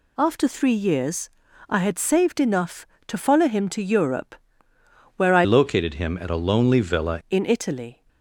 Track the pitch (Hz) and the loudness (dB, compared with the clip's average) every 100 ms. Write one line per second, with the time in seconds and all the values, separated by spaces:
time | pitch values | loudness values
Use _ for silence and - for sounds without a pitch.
0 | _ - 311 - 285 - 262 220 196 143 | _ -4 -4 0 -4 0 0 0 0 0
1 | 131 170 - _ _ - - 196 190 185 | -2 -6 -12 _ _ -20 -4 -2 -2 -2
2 | - 320 349 - 254 190 175 - - _ | 0 2 2 0 0 0 -2 -10 -20 _
3 | - 202 - 294 330 214 202 - 190 220 | -10 -4 2 4 4 0 -4 -6 -2 0
4 | 147 127 - - _ _ _ _ _ _ | 0 -4 -8 -20 _ _ _ _ _ _
5 | _ - 185 185 175 120 135 101 82 71 | _ -2 2 4 6 4 4 0 -2 -4
6 | 82 90 87 82 87 107 123 127 90 82 | -4 -4 -4 -2 2 2 4 2 2 -2
7 | 80 82 _ 190 156 233 - 131 120 123 | -2 -6 _ -4 0 -2 -2 -10 -12 -18
8 | _ _ | _ _